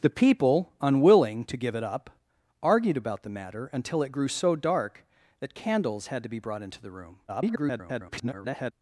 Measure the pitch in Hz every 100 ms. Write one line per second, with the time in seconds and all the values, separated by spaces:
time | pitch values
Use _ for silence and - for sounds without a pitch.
0 | - - 262 262 131 151 180 _ 139 139
1 | 160 208 117 113 117 127 120 113 110 123
2 | - _ _ _ _ _ 156 226 226 139
3 | 113 101 107 101 92 107 131 135 123 165
4 | 139 139 135 - 180 160 160 175 104 -
5 | _ _ _ _ 139 - 220 220 151 104
6 | - 131 117 113 110 104 98 - 104 92
7 | 87 87 - 104 196 220 147 117 90 123
8 | 90 - 120 294 196 139 127 _